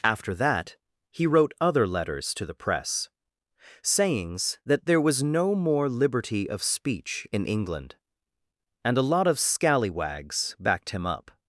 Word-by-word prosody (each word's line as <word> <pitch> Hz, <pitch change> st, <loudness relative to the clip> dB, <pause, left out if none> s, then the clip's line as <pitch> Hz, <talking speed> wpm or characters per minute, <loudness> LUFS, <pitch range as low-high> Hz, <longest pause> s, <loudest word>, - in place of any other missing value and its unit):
After 105 Hz, -2 st, +1 dB
that -, -, 0 dB, 0.3 s
he 165 Hz, -, -1 dB
wrote 155 Hz, -2 st, +5 dB
other 175 Hz, -6 st, +4 dB
letters 90 Hz, -3 st, -3 dB
to -, -, -6 dB
the -, -, -11 dB
Press, -, -, -2 dB, 0.7 s
sayings 95 Hz, -, +1 dB
that 145 Hz, +2 st, +1 dB
there 170 Hz, -1 st, +5 dB
was 150 Hz, -3 st, +3 dB
no 170 Hz, +7 st, +2 dB
more 150 Hz, -7 st, +1 dB
liberty 120 Hz, -5 st, -1 dB
of 105 Hz, -4 st, -7 dB
speech -, -, -2 dB
in 100 Hz, -3 st, -2 dB
England, 85 Hz, -11 st, -5 dB, 0.9 s
and 120 Hz, +1 st, +1 dB
a 130 Hz, -, +4 dB
lot 175 Hz, +7 st, +2 dB
of 160 Hz, -5 st, +3 dB
scallywags 90 Hz, -, +1 dB
backed -, -, 0 dB
him 90 Hz, -2 st, -6 dB
up. 90 Hz, -, -5 dB
130 Hz, 145 wpm, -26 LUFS, 95-160 Hz, 0.9 s, wrote